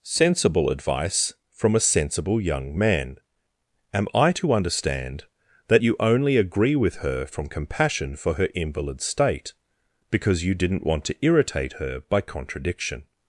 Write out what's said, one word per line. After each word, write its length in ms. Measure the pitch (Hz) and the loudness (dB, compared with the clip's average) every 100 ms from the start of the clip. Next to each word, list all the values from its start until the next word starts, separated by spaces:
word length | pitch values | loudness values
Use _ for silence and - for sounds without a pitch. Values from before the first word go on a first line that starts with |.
"Sensible 680 | - - 165 175 - 82 69 | -4 2 4 4 2 2 0
advice 640 | 69 - 65 85 - - - _ | -2 -4 -2 -2 -2 -2 -6 _
from 240 | - 110 | 0 2
a 40 | 113 | 4
sensible 640 | - 95 71 - 82 113 | 4 2 0 -4 -2 -2
young 380 | 90 69 67 78 | 0 -4 -4 0
man. 400 | 110 82 64 64 _ _ _ _ _ _ _ | 2 2 -2 -12 _ _ _ _ _ _ _
Am 140 | 104 101 | -4 0
I 160 | - 156 | 2 2
to 200 | 180 165 | 2 0
understand 720 | 113 87 - 76 67 64 67 - _ _ _ - | 2 0 -2 -2 -4 -6 -10 -16 _ _ _ 2
that 160 | 113 | 4
you 160 | 117 - | 4 2
only 380 | 113 120 143 131 | 2 4 4 2
agree 380 | 92 101 120 | 2 2 2
with 220 | 147 98 - | 4 0 0
her 280 | 71 65 | -4 -4
from 240 | 69 - 73 | -6 -8 -8
compassion 720 | 80 71 - 151 - 69 69 | -6 -8 0 0 0 -6 -4
for 160 | 82 | -4
her 160 | 78 95 | 0 -2
invalid 460 | 90 78 73 71 65 | 0 -4 -4 -6 -6
state, 520 | - - 139 71 - _ _ _ _ _ _ | -6 0 0 0 -10 _ _ _ _ _ _
because 320 | 113 107 87 | -2 2 2
you 100 | 90 | 0
didn't 300 | 90 92 92 | 0 0 0
want 220 | 76 80 | 0 -2
to 100 | - - | -4 -2
irritate 520 | 147 165 - 76 67 | 2 4 2 -2 -6
her 280 | - 67 65 - | -6 -8 -8 -2
by 120 | 101 | -2
contradiction?" 840 | - 73 67 - 69 - - 62 - _ | -2 -10 -10 -6 -6 -6 -8 -10 -14 _